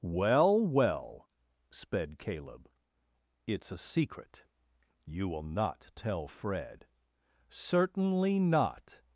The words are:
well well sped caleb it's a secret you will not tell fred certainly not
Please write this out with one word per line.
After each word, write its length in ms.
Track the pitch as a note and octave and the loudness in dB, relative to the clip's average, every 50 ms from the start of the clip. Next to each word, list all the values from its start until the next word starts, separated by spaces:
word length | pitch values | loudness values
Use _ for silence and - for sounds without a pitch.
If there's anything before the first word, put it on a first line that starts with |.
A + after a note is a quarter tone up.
well 580 | - F2+ E2+ F2+ G2 G#2+ B2 C#3+ E3 G3 G3+ A3+ A3+ | -4 -2 -2 0 2 4 4 6 6 4 4 2 2
well 640 | F3 C3+ C#3 B2+ G#2 D#2+ C#2 B1 A1+ A1+ A1 - _ _ _ _ _ _ _ _ _ | 2 2 4 4 4 2 -2 -6 -10 -16 -18 -20 _ _ _ _ _ _ _ _ _
sped 480 | - - - _ - F#2+ E2 D2 D#2 | -20 -20 -10 _ -4 -4 -4 -4 -8
caleb 500 | - - A2+ F#2 D#2 C#2+ C2 A#1 A#1+ - - _ _ _ _ _ _ _ _ _ _ _ _ _ _ _ | -10 -8 -8 -6 -6 -10 -12 -16 -18 -20 -20 _ _ _ _ _ _ _ _ _ _ _ _ _ _ _
it's 260 | - G#2+ F#2 - - | -4 -4 -4 -4 -10
a 60 | G2 | -12
secret 680 | F2+ - - - E3 D3+ - - - - _ - - _ _ _ _ _ _ _ _ _ _ _ _ _ | -12 -12 -2 0 0 0 0 -4 -14 -16 _ -20 -20 _ _ _ _ _ _ _ _ _ _ _ _ _
you 240 | - D#2 F2 G2 F#2 | -10 -6 -4 -2 -2
will 140 | E2 D#2 D#2 | -4 -4 -6
not 480 | D#2 D#2 G2+ G#2+ F2 - _ - - _ | -6 -2 -2 -2 -2 -2 _ -20 -20 _
tell 340 | - - A2 G2 E2+ D2+ | -6 -4 -4 -4 -4 -6
fred 600 | C#2 - - - G#2+ F#2+ F2 C#2 A#1 - - - _ _ _ _ _ _ _ _ _ _ _ _ _ | -8 -12 -6 -4 -2 -2 -2 -4 -2 -2 -4 -4 _ _ _ _ _ _ _ _ _ _ _ _ _
certainly 920 | - - - - - F3 F#3 F3+ - G3 F#3+ F#3+ F#3 F#3 F#3+ G3 G3 G3 | -16 -14 -4 0 2 2 2 2 2 0 2 2 2 2 2 2 4 4
not 600 | F#3+ F3 D#3+ D#3 A#2+ E2 A#1+ - _ - - - _ _ _ | 4 4 6 4 4 2 0 -8 _ -20 -20 -20 _ _ _